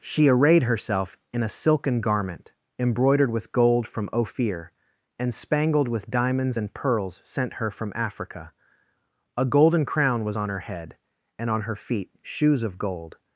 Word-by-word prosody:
She 155 -1 +3
arrayed 145 +5 +7
herself 105 -5 -2
in 120 0 -1
a 110 - -2
silken 140 -2 +1
garment, 105 -5 -2 0.3
embroidered 130 +3 +3
with 115 -1 -4
gold 120 -1 +3
from 110 -4 -6
Ophir 110 -6 -2 0.5
and 125 0 -1
spangled 150 +3 +1
with 115 -4 -4
diamonds 130 0 0
and 105 -3 -4
pearls 105 -9 -2
sent 130 -2 -4
her 110 -2 -2
from 105 +1 -7
Africa; 115 -3 -6 0.8
a 130 - +2
golden 155 +4 +5
crown 135 -6 +1
was 105 0 -3
on 105 -1 -2
her 100 - -4
head, 85 -3 -10 0.4
and 115 0 -3
on 110 -1 0
her 110 0 -4
feet 105 -2 -5
shoes 150 -5 +1
of 100 -5 -4
gold. 90 -5 -6
115 Hz, 160 wpm, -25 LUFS, 105-130 Hz, 0.8 s, arrayed